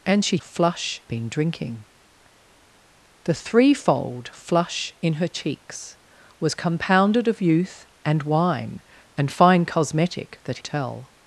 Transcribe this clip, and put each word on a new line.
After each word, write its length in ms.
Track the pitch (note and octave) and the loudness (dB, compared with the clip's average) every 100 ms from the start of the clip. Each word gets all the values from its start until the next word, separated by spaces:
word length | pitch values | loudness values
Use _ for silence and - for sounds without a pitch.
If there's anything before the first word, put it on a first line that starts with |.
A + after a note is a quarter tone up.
And 200 | - G3+ | 2 0
she 140 | - F#3 | 2 -2
flush 640 | - - E3+ E3+ - - - | -4 0 0 0 -10 -10 -8
been 200 | A#2 A2+ | -8 -4
drinking. 560 | D3 D#3+ - A2+ A#2 G#2 _ _ _ _ _ _ _ _ _ _ _ _ _ | -2 -2 -2 -8 -10 -16 _ _ _ _ _ _ _ _ _ _ _ _ _
The 100 | - | -4
threefold 920 | - - A3+ C4+ C#4 - C3+ C3 B2 A#2+ | -4 2 4 6 4 2 0 -2 -10 -14
flush 680 | - - E3+ F3 - - _ | -18 0 0 0 -6 -10 _
in 120 | E3+ | -2
her 140 | D3+ F3 | 0 -4
cheeks 680 | - D#3+ C3 - - - - _ _ - _ | -4 -6 -8 -12 -18 -18 -20 _ _ -20 _
was 160 | D#3 | -4
compounded 720 | - F3 E3 - F#3+ G3+ A3+ A3+ | -2 -4 -2 2 4 4 2 0
of 140 | A3 | 0
youth 460 | F3 D#3+ F#3+ - - _ | 2 2 0 -8 -20 _
and 180 | D3+ D#3 | 0 0
wine 600 | D3 D3+ F3+ C3 A2+ - _ - _ - | 2 0 2 -2 -6 -12 _ -20 _ -4
and 120 | C#3 | -4
fine 340 | - F3+ F3+ | 4 6 6
cosmetic 760 | E3+ E3 D3+ D#3 F3 - - - | 2 0 0 0 -2 -4 -14 -14
that 140 | - B2+ | -10 -10
tell. 460 | - D3 B2+ A2+ B2+ _ | -6 -6 -6 -10 -16 _